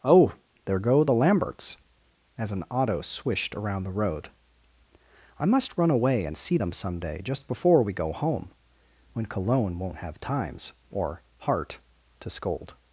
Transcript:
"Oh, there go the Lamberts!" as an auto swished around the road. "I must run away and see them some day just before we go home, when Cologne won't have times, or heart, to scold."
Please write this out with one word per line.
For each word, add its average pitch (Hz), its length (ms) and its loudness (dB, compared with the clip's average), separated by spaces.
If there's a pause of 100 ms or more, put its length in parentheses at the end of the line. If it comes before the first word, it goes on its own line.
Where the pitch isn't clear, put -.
"Oh, 147 300 8 (320)
there 95 140 0
go 127 240 4
the 147 100 4
Lamberts!" 151 640 0 (600)
as 110 140 -6
an 95 200 -4
auto 123 300 0
swished - 540 -4
around 98 280 -4
the 95 80 -6
road. 92 380 -2 (1080)
"I 131 80 -4
must 254 320 2
run 170 140 4
away 120 340 2
and 76 100 -4
see - 220 0
them 95 180 0
some 87 260 -4
day 80 240 -6
just 131 240 -6
before 151 360 4
we 101 100 -2
go 80 200 -4
home, 147 380 -4 (600)
when 113 120 -4
Cologne 101 540 -2
won't 92 180 -6
have 80 240 -12
times, 127 520 -6 (180)
or 87 320 -4 (160)
heart, 92 400 -4 (420)
to - 80 -10
scold." - 460 -6 (180)